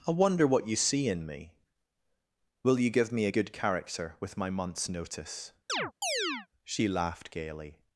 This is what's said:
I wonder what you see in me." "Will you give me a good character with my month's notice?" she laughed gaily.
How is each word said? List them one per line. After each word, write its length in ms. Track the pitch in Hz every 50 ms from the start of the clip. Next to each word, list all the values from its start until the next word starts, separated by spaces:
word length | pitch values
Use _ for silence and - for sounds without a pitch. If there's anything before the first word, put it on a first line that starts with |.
| _
I 20 | -
wonder 380 | 165 170 190 196 185 170 156
what 200 | 135 131 120 -
you 80 | 110 110
see 320 | 107 - - - 139 139
in 200 | 117 92 87 80
me." 260 | 76 73 71 82 82 _ _ _ _ _ _ _ _ _ _ _ _ _ _ _ _ _ _ _ _ _ _ -
"Will 160 | 127 131 123
you 100 | 123 120
give 220 | 107 123 117 110
me 160 | 120 113 107
a 40 |
good 240 | 101 95 113 101 -
character 640 | - - - 104 92 85 - - - - 85 80 - _
with 160 | 98 95 -
my 140 | 104 95 92
month's 400 | 95 92 92 92 85 - - -
notice?" 640 | 90 85 82 - - - 76 - - - - - _ _ _ - - - 440 302 _ _ - 679 587 494 403 339 277 240 202 _ _ _ _
she 240 | - - - 113
laughed 420 | 101 92 90 85 85 82 - - -
gaily. 500 | - 85 80 78 78 76 76 76 73 _ _ _ _